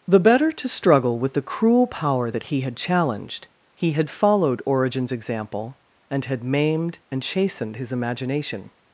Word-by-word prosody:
The 195 +2 +8
better 250 - +6
to 290 - -5
struggle 135 - +4
with 135 +2 -2
the 145 - 0
cruel 235 - +3
power 135 - -1
that 115 0 -5
he 140 -3 -2
had 130 -3 -6
challenged, 165 - -1 0.3
he 170 - 0
had 155 0 0
followed 185 - +2
Origen's 130 -1 0
example, 110 0 -6 0.3
and 135 -1 -3
had 130 -2 -5
maimed 155 +5 0
and 130 0 -3
chastened 135 - -2
his 130 +1 -9
imagination. 125 -2 -4
135 Hz, 160 wpm, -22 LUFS, 125-170 Hz, 0.3 s, The